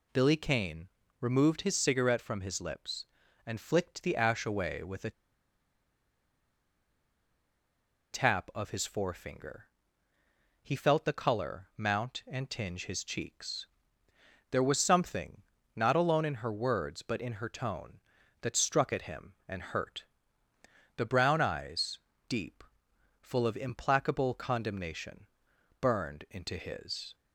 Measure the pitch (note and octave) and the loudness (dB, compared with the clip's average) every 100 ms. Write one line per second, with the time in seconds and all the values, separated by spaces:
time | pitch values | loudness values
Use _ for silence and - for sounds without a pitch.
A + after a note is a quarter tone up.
0 | _ - C3 D#3+ - B2+ F#2 D#2+ F2+ _ | _ 4 6 4 2 0 0 -6 -14 _
1 | _ _ B2 C3 D3+ D#3+ G3+ - - B2+ | _ _ 2 6 6 4 -2 2 2 4
2 | B2+ A#2+ - G#2 F#2 - E2+ - - - | 4 2 0 -6 -4 -4 -6 -6 -8 -10
3 | - _ _ _ - A2+ - D#3+ - - | -12 _ _ _ -10 -8 2 0 0 -6
4 | F3+ A#2+ A2+ A2+ A#2 G2+ E2+ D2 E2+ F#2+ | -2 2 2 2 -2 -2 -2 -4 -8 -8
5 | A2 _ _ _ _ _ _ _ _ _ | -8 _ _ _ _ _ _ _ _ _
6 | _ _ _ _ _ _ _ _ _ _ | _ _ _ _ _ _ _ _ _ _
7 | _ _ _ _ _ _ _ _ _ _ | _ _ _ _ _ _ _ _ _ _
8 | _ - C3 F#2+ - A2 G2+ G2+ - G#2+ | _ 0 2 2 -4 -8 -6 -6 -6 -4
9 | F#2 F2 - D2+ D2+ - - _ _ _ | -4 -6 -12 -12 -14 -16 -20 _ _ _
10 | _ _ _ _ _ _ - C#3 D3+ D3+ | _ _ _ _ _ _ -8 0 4 4
11 | - - - A2 D2 E2+ - - G#2 G#2 | 2 0 0 2 -2 -8 -14 -2 0 0
12 | B2 - - C3 C3 - G2 F2+ - F#2 | -2 -8 -8 -8 -6 -4 -4 -4 -6 -8
13 | - - D2+ _ - - - _ _ _ | -6 -6 -6 _ -10 -10 -12 _ _ _
14 | _ _ - _ _ C3 C3 C#3+ - F3+ | _ _ -20 _ _ 2 4 2 6 4
15 | F3 F#2 D2+ - _ _ _ - A2+ D3+ | 4 -6 -8 -14 _ _ _ 0 4 4
16 | F3 D#3+ D#3 C3+ A#2+ G#2 B2+ G#2+ D2 - | 4 4 2 -2 -4 -2 0 2 0 -8
17 | - A2+ B2 G#2 A2 - A#2+ E2 - - | -6 -4 -4 -6 -8 -6 -6 -6 -10 -20
18 | _ _ _ _ A#2 - - D#3 C3+ G#2 | _ _ _ _ -2 0 2 2 2 -2
19 | - D2 - _ - F#2 - G#2 - - | -4 -10 -12 _ -10 -10 -2 -2 -2 -10
20 | - _ _ _ _ _ - _ _ - | -16 _ _ _ _ _ -20 _ _ -6
21 | A2+ B2+ C3 D#3+ B2 D2 C#2 D#2+ - - | 2 4 6 4 2 0 -6 -6 -6 -6
22 | _ _ _ A#2+ D#2+ _ - _ _ _ | _ _ _ -4 -4 _ -20 _ _ _
23 | _ _ - B2+ A#2 G2+ - - - C3+ | _ _ -4 0 0 -2 -6 -4 2 2
24 | - C#3+ C3 A#2 - A#2+ A2+ G2+ E2+ D#2+ | 2 0 0 0 -2 0 0 -4 -4 -6
25 | - - - _ _ _ _ _ C3 G#2+ | -12 -14 -20 _ _ _ _ _ 2 2
26 | D#2 D2+ - G2 - F#2 - - - - | -2 -8 -12 -10 -8 -8 -6 -10 -8 -12
27 | - - _ | -12 -18 _